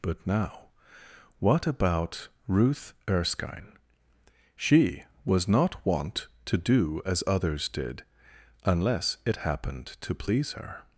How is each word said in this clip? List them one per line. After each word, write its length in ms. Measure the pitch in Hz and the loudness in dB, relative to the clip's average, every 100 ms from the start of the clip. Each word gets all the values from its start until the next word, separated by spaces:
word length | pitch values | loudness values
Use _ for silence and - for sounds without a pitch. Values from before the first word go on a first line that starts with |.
But 240 | 90 85 | -4 -4
now, 440 | 92 104 95 - - _ _ - - - - _ | -2 -2 -2 -8 -20 _ _ -20 -20 -20 -20 _
what 280 | 98 156 - | 2 2 0
about 640 | 139 92 82 85 - - _ - | 0 2 2 -2 -8 -16 _ 0
Ruth 460 | 95 123 143 - _ - | 4 4 2 -8 _ -2
Erskine? 640 | 92 85 - 76 78 - - _ _ _ _ _ _ _ | 0 0 -4 -8 -12 -16 -20 _ _ _ _ _ _ _
She 480 | _ - 151 113 101 - _ | _ 6 6 6 -2 -16 _
was 220 | - 95 92 | 0 2 4
not 380 | 110 175 - | 2 2 -2
wont 420 | 92 82 73 - - _ | -2 0 -2 -8 -12 _
to 120 | - 87 | -4 -2
do 440 | 92 127 78 78 | 4 4 2 -2
as 180 | 92 90 - | -2 -2 0
others 420 | 95 85 73 - | 2 0 -2 -4
did, 340 | - 62 65 - _ - - - _ | -6 -6 -8 -16 _ -20 -20 -20 _
unless 540 | - 87 101 85 - - | 0 2 2 0 -4 -4
it 120 | - - | -4 -4
happened 500 | 82 73 71 65 - - | -4 -4 -6 -8 -12 -14
to 120 | - | -8
please 400 | 87 - 123 147 | -6 -2 -2 -2
her. 320 | - - - - | -8 -14 -16 -18